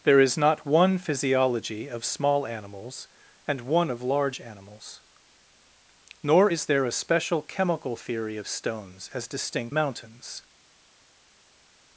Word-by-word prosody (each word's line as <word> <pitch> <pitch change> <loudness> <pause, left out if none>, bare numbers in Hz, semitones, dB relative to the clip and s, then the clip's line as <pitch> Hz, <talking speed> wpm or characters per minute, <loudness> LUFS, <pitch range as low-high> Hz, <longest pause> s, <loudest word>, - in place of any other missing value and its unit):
There 140 - +8
is 135 -2 +6
not 155 +1 +2
one 175 +6 +5
physiology 130 - 0
of 120 -1 -9
small 145 +1 +1
animals 110 +2 -10 0.4
and 140 -3 -2
one 165 +6 +1
of 120 -1 -7
large 135 +1 -1
animals; 105 -1 -16 1.2
nor 175 +8 +6
is 170 -5 -1
there 140 -2 +3
a 120 - -3
special 165 -1 0
chemical 160 - -2
theory 110 -2 -6
of 105 - -9
stones 95 -4 -6
as - - -6
distinct 120 +5 -5
mountains. 125 -6 -4
130 Hz, 125 wpm, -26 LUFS, 115-150 Hz, 1.2 s, There